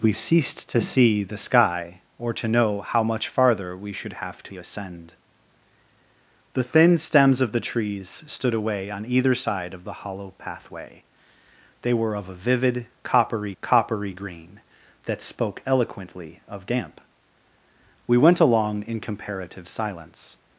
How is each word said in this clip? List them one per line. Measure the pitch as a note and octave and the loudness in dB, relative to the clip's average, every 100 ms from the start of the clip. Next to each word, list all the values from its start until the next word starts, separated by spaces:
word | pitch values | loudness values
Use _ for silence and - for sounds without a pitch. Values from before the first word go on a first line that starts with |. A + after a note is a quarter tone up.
We | A2 | 2
ceased | G2 - E3 - - - | 2 4 4 2 -4 -2
to | A#2+ | 0
see | G2+ - A#2+ G#2+ | 2 6 4 4
the | F#2+ G#2 | -2 -4
sky | - B2 G#2 F2 E2+ F#2 _ - | 2 4 4 0 -8 -16 _ -8
or | A#2+ | -6
to | A2 A2+ | -4 0
know | A#2 A2+ G2+ | 2 2 0
how | G2 A#2 | 0 0
much | A2 A2 - | 0 -2 -2
farther | - B2+ G#2 F2+ F#2 | 4 4 4 -2 -8
we | G2+ | -8
should | F#2+ G#2+ | -8 -10
have | - F#2 F2+ | -10 -10 -12
to | - F#2 | -14 -12
ascend. | F2 - F#2+ F2 E2+ _ _ _ _ _ _ _ _ _ _ _ _ _ _ | -10 -8 -8 -12 -16 _ _ _ _ _ _ _ _ _ _ _ _ _ _
The | C3 | -4
thin | B2 D#3+ E3+ E3+ | 2 6 6 4
stems | - C#3+ C#3 B2+ | 4 4 6 4
of | B2 | 2
the | A2+ | 0
trees | - A#2 G#2+ G2+ F#2 - | -2 -4 -2 -4 -8 -10
stood | D3+ - B2+ | -8 -4 -2
away | A2+ G#2+ G#2 G2 | 0 -2 -4 -6
on | G#2 A2 | -8 0
either | B2+ C3 | 2 2
side | B2 - G2 F2+ | 0 0 -4 -6
of | F2+ | -10
the | F#2 | -12
hollow | F#2 G2+ G2 G2 _ | -10 -8 -8 -10 _
pathway: | - F#2 - E2 D#2+ - _ _ _ _ _ _ _ _ | -12 -12 -12 -14 -14 -18 _ _ _ _ _ _ _ _
they | B2 | -2
were | A#2+ A2+ | 0 0
of | G#2 F#2 | -2 -8
a | |
vivid | F2+ G#2 B2+ B2+ B2 A#2 _ | -6 0 2 2 0 -10 _
coppery | - B2 A#2 A2 G#2 F#2+ | 2 2 2 -2 -4 -8
coppery | - A#2+ - G#2 G2+ | 2 4 4 -4 -4
green | F2+ G2 E2+ E2 G#2 _ _ _ _ - | -6 -10 -10 -16 -20 _ _ _ _ -6
that | G#2 | -4
spoke | - - A2 - - | -4 -2 -4 -4 -2
eloquently | C3 A#2 - F#2 F#2 D#2+ E2 - | 0 0 -4 -12 -12 -14 -16 -14
of | G#2 F#2 | -14 -4
damp. | B2 D#2+ - _ _ _ _ _ _ _ _ _ _ - | -4 -4 -14 _ _ _ _ _ _ _ _ _ _ 2
We | B2 | 6
went | D3+ F3 | 6 6
along | D3 A2+ G#2+ G#2 G#2 | 4 4 0 -4 -6
in | A2+ | -8
comparative | - G2+ - G2 F2+ - E2+ | -6 -8 -6 -8 -8 -12 -10
silence. | - G#2+ F2 D#2+ - - - _ | -6 -6 -8 -14 -16 -16 -18 _